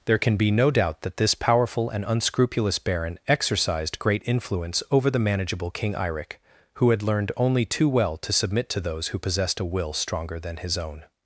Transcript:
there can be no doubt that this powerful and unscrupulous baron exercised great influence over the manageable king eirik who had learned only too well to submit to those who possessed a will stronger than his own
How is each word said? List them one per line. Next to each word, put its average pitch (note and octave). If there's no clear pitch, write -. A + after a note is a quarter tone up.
there A2
can A2
be G#2
no A#2+
doubt F#2+
that -
this A2
powerful A#2+
and G#2
unscrupulous A2+
baron E2+
exercised F2
great G#2
influence F#2
over C3+
the B2
manageable G2
king G#2
eirik E2+
who B2
had G#2+
learned G#2
only B2+
too D3+
well G#2
to -
submit G#2+
to G2+
those E2
who G2
possessed F#2
a G2
will E2+
stronger E2
than E2+
his F2
own D#2